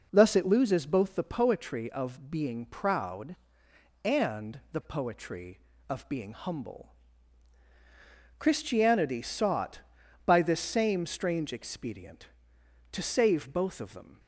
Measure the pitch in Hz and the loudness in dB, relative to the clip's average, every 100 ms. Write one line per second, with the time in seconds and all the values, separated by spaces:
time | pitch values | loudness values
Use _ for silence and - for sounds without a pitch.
0 | _ 185 220 190 175 220 247 180 139 185 | _ 6 8 6 4 4 4 2 4 2
1 | 196 - - - 247 208 - 123 113 - | 2 -2 -4 0 2 2 -2 -6 -6 -6
2 | 127 127 139 160 143 117 117 - 294 220 | -6 -8 -8 -4 -4 -6 -10 -4 -2 0
3 | 92 95 131 185 _ _ _ _ _ _ | -4 -8 -12 -16 _ _ _ _ _ _
4 | 202 285 175 107 107 131 - 156 - 156 | -2 0 0 -4 -8 -12 -8 -8 -6 -6
5 | 123 104 - 92 90 95 _ _ - 131 | -6 -8 -10 -10 -10 -16 _ _ -10 -10
6 | - 135 101 110 - 160 113 - - _ | -6 -8 -8 -10 -8 -8 -10 -14 -18 _
7 | _ _ _ _ _ _ _ _ _ - | _ _ _ _ _ _ _ _ _ -20
8 | - - - _ 302 294 - 226 220 233 | -20 -20 -20 _ 0 2 0 2 4 4
9 | 143 120 - - 208 139 92 - - _ | 2 -2 -6 -2 0 0 -4 -10 -20 _
10 | - - - 175 165 160 - 226 220 190 | -20 -6 4 4 6 0 0 0 0 0
11 | 165 - 180 170 151 120 - - 123 101 | -4 -4 -2 -2 -4 -8 -12 -10 -10 -10
12 | 82 78 - _ _ _ _ - _ - | -14 -20 -20 _ _ _ _ -20 _ -8
13 | - - 226 165 135 175 185 - 101 92 | -2 2 4 4 0 -4 -4 -4 -12 -12
14 | - 98 | -20 -20